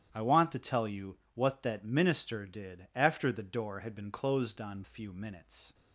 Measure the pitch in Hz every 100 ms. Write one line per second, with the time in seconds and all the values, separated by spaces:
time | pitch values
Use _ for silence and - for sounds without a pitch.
0 | _ 113 113 156 165 131 - 127 110 101
1 | 98 92 _ - 131 131 123 104 107 135
2 | 185 151 - 113 101 98 95 87 92 123
3 | 151 156 139 107 98 117 107 98 107 101
4 | 101 - 135 135 120 - 104 98 95 -
5 | 104 92 110 90 - - - _ _